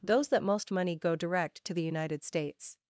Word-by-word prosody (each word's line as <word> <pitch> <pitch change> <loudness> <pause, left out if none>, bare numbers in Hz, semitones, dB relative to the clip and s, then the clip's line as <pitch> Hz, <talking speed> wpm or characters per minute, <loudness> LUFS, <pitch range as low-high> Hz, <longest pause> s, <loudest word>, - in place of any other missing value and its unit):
Those 240 +9 +4
that 270 - +4
most 200 +1 +1
money 180 -2 +1
go 165 +1 +1
direct 170 -1 -1
to 190 - -4
the 170 -1 0
United 160 -2 -3
States. 150 -4 -5
175 Hz, 200 wpm, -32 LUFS, 160-195 Hz, -, Those